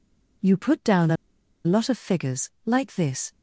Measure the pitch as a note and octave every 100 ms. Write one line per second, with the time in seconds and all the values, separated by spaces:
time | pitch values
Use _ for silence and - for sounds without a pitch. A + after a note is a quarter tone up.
0 | _ _ _ _ F#3+ F#3+ - D#4 - F#3
1 | E3 E3 _ _ _ _ E3+ G#3 A3+ A#3
2 | - F3 C3+ C3 - _ - B3 C4+ -
3 | D3+ C3 - _